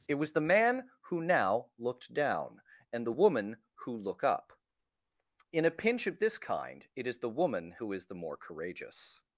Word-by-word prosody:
It 145 - +2
was 155 +1 -2
the 160 - +3
man 240 +10 +5
who 175 -2 -4
now 165 -8 +3
looked 120 +1 -5
down, - - -1 0.3
and 120 0 -4
the 115 - 0
woman 115 - +4 0.2
who 120 -2 -8
look 100 -2 -7
up. - - +1 1.0
In 160 -1 +2
a 165 - +6
pinch 230 +6 +1
of 195 - -2
this 440 +1 +2
kind, - - -6
it 125 -1 -6
is 120 -1 -3
the 120 - -3
woman 110 - 0
who 105 +2 -7
is 95 -2 -7
the 95 - -13
more 85 -2 -8
courageous. - - -10
130 Hz, 185 wpm, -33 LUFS, 115-180 Hz, 1.0 s, a